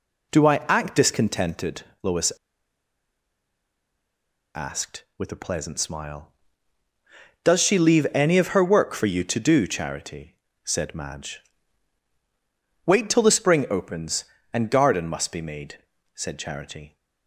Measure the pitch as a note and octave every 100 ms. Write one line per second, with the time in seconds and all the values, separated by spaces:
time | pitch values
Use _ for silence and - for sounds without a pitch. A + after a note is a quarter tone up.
0 | _ _ _ D#3 D3 C#3+ - G3+ - -
1 | B2+ - A2 - F2 E2+ E2+ D2 - _
2 | G2 F2 - - _ _ _ _ _ _
3 | _ _ _ _ _ _ _ _ _ _
4 | _ _ _ _ _ D#2 C#2 - - -
5 | _ _ F#2+ - - F2 D2+ C#2+ - D#2
6 | D2+ D2 D2+ _ _ _ _ _ _ _
7 | _ - - _ - F3 - G3 E3 D#3+
8 | C3+ C3+ D3+ F3+ E3+ G3+ F3+ G3+ - -
9 | G#2+ F2+ F2 A#2+ A2 D#3+ F2+ - D2+ C#2+
10 | - D2 D2 _ _ _ - - D2+ E2
11 | C#2+ C#2+ - - _ _ _ _ _ _
12 | _ _ _ _ _ _ _ _ - G3+
13 | G#3+ - A3 - F#3 D#3+ B2 F#2+ - E2+
14 | D#2+ - - _ _ A#2 A2 C3+ C#3 F#2
15 | E2 E2+ - E2+ D#2+ D2 D2 - _ _
16 | _ - - D2 - C#2+ D2 D#2 D2 _
17 | _ _